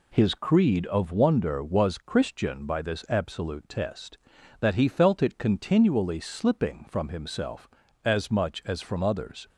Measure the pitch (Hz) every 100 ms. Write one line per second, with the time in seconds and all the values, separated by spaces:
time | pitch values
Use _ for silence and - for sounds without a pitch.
0 | _ - - - - 170 175 90 87 101
1 | 85 90 143 147 87 71 76 95 101 -
2 | - 233 262 - 87 67 71 80 82 82
3 | - 110 90 - 80 73 _ - 104 -
4 | - - _ _ - - 113 95 135 -
5 | 180 196 123 - 113 98 - 208 226 123
6 | 90 82 - - 233 240 90 - - -
7 | 76 87 73 - 65 117 - _ _ _
8 | 117 104 - 104 85 - - 90 - 92
9 | 98 98 57 - -